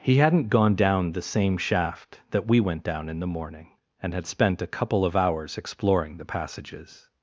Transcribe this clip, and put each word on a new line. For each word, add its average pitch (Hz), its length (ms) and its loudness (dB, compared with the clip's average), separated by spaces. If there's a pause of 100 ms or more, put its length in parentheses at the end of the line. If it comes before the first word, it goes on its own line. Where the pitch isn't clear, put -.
He 127 140 4
hadn't 151 320 4
gone 107 240 4
down 95 380 2
the 87 100 -4
same 98 360 0
shaft - 720 -4
that 101 160 -2
we 117 140 6
went 82 240 -2
down 78 240 -6
in 80 100 -6
the 90 80 -4
morning; 80 440 -8 (300)
and 87 120 -6
had 90 140 -6
spent 95 340 0
a 85 60 -6
couple - 360 -2
of 87 140 0
hours 80 400 -2
exploring 85 600 -2
the 80 80 -14
passages. - 840 -12 (140)